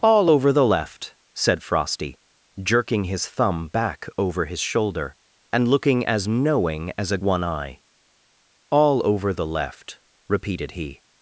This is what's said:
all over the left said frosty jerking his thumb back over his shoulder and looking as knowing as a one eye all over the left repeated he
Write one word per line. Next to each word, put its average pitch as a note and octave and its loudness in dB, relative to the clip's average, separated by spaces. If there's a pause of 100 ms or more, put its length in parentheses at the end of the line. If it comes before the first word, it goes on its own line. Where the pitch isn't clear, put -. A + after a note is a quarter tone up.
all G#3+ 6
over C#3 6
the C#3 6
left E2 -2 (200)
said F2 0
frosty D2 -4 (420)
jerking G#2+ 0
his F#2 -6
thumb E2+ -2
back A2 -4 (100)
over F2+ -2
his D#2+ -8
shoulder F2 -2 (360)
and A#2+ 2
looking B2+ 2
as G#2 -2
knowing G#2 0
as G2 -4
a G2 -2
one F2+ 0
eye D2 -6 (920)
all C#3+ 4
over G2 0
the E2 -2
left D#2 -6 (300)
repeated F#2+ -4
he D2 -10 (180)